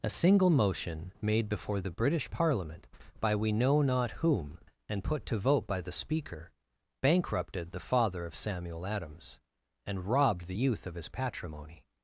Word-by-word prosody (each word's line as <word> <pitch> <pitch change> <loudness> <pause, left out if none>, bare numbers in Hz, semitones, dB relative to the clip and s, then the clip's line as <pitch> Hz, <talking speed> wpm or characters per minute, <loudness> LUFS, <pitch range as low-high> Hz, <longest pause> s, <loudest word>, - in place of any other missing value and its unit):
A - - 0
single 185 +1 +8
motion 95 - +1
made 105 0 +1
before 105 0 -3
the 95 - -5
British 130 - 0
Parliament 95 - -1 0.3
by 105 -1 +2
we 110 +1 0
know 130 +7 +3
not 125 -4 +1
whom, 90 - 0 0.3
and 100 -2 -4
put 155 -2 -3
to 115 - -2
vote 140 +7 +2
by 95 -2 -3
the 90 +1 -8
Speaker, 85 - -3 0.5
bankrupted 95 - +1
the - - -7
father 110 -9 0
of 85 -1 -9
Samuel 85 -1 -4
Adams 90 -6 -7 0.5
and 95 -2 -5
robbed 115 -6 +2
the 90 +1 -7
youth 120 +3 0
of 90 -2 -8
his 85 -1 -4
patrimony. 80 - -7
105 Hz, 165 wpm, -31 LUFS, 85-130 Hz, 0.5 s, single